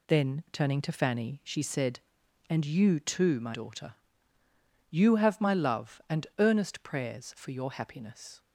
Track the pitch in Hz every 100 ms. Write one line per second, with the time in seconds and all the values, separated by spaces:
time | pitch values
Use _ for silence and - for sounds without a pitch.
0 | - 156 135 139 - - 143 139 156 -
1 | 135 120 117 139 - 151 143 - 131 123
2 | _ _ _ _ _ 165 147 160 202 156
3 | - - 180 131 117 117 110 - - -
4 | _ _ _ _ _ _ _ _ _ 160
5 | 220 220 214 196 202 190 139 113 117 -
6 | - 156 - - 214 214 185 - - 143
7 | 120 113 - - - 127 131 - 113 139
8 | 107 - - - _